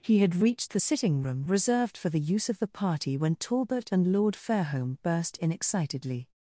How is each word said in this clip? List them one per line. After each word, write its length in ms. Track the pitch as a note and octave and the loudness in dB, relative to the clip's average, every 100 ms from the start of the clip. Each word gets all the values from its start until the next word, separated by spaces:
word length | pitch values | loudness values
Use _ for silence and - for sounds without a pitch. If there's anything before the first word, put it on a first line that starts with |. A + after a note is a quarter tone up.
He 160 | - G#3+ | 4 4
had 160 | G3 | 6
reached 360 | F3 A3 A#3+ - | 4 2 2 -4
the 80 | G3+ | -4
sitting 480 | - D4+ G#3 C#3+ | -2 0 2 0
room 240 | C3+ B2+ C#3 | 0 -4 0
reserved 500 | G3 A#3+ A#3+ A#3+ - | 0 2 2 0 -2
for 120 | F3 | -2
the 100 | D#3 | 0
use 300 | D3 G#3 - | 0 0 -2
of 100 | A3 | -4
the 80 | G3+ | -4
party 500 | - G3 D#3 - C3+ | -2 -2 -2 -2 0
when 200 | D#3 E3 | 0 -2
Talbot 560 | - B3 B3+ B3 - | -2 -2 0 -4 0
and 180 | F#3 F3+ | 2 2
Lord 240 | G3 G#3 | 2 2
Fairholme 640 | G3 - A3 D3+ C3+ B2+ C3 | -2 -2 0 0 -2 -4 -4
burst 340 | F3 E3+ E3+ - | -2 -2 -4 -2
in 160 | E3 | -2
excitedly. 760 | F3 - G3 D3+ C3+ C3 B2 B2+ _ | -2 -2 -2 -2 -4 -6 -8 -8 _